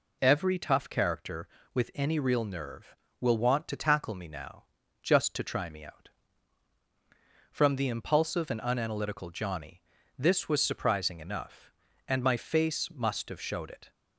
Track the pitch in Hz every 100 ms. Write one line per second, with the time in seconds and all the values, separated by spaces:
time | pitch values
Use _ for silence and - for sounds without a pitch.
0 | _ _ 127 147 185 185 - 139 - -
1 | 92 80 - 82 82 _ _ 127 117 -
2 | 143 160 131 123 107 90 71 67 - -
3 | _ _ 123 117 120 143 - 139 156 151
4 | - 95 85 71 67 - _ _ _ _
5 | - 143 - - - 104 87 78 76 -
6 | - _ _ _ _ _ _ _ _ _
7 | _ _ _ _ _ - 143 135 135 117
8 | - 151 160 175 160 113 120 127 113 107
9 | 104 101 87 - 104 87 76 - _ _
10 | _ - 143 190 - - - - 120 101
11 | 95 82 80 98 - - - _ _ _
12 | - 131 127 123 - 160 160 - - 123
13 | 110 - - 90 - 95 80 - - _
14 | _